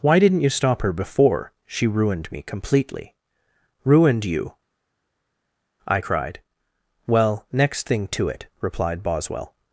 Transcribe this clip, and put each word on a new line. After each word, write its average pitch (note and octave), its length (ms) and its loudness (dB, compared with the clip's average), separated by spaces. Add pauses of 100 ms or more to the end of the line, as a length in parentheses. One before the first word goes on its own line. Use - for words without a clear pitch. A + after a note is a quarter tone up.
Why D3+ 160 4
didn't F#3 240 4
you C#3+ 80 2
stop C3 320 0
her G2+ 100 0
before F#2 600 0 (160)
she - 180 -4
ruined G#2 460 -2
me D2 100 -10
completely?" - 720 -4 (720)
"Ruined C3+ 400 4
you?" E2 300 -4 (1300)
I G2 120 0
cried. D#2+ 420 -6 (680)
"Well, A2 440 0
next C#3 340 -2
thing G#2+ 220 -2
to F#2 200 -2
it," - 200 -10 (120)
replied F2 440 -4
Boswell. D#2 500 -6 (180)